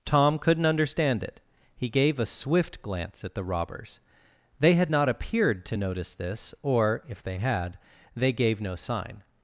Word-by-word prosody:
Tom 145 +1 +5
couldn't 165 +1 +3
understand 155 - +2
it. - - -10 0.4
He 125 - -4
gave 140 +3 +3
a 115 - +1
swift 160 +10 0
glance 95 0 -7
at 95 -1 -8
the 100 - -5
robbers. 90 -2 -5 0.6
They 160 +5 +7
had 175 -2 +3
not 145 -3 +3
appeared 125 - 0
to 110 - -4
notice 95 -3 -3
this, 90 +4 -6
or, 115 -5 +2
if 105 - -12
they 95 -1 -6
had, 95 -6 -2 0.4
they 130 +2 +2
gave 110 -3 +1
no 95 -3 -5
sign. - - -6
120 Hz, 170 wpm, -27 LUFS, 95-150 Hz, 0.6 s, They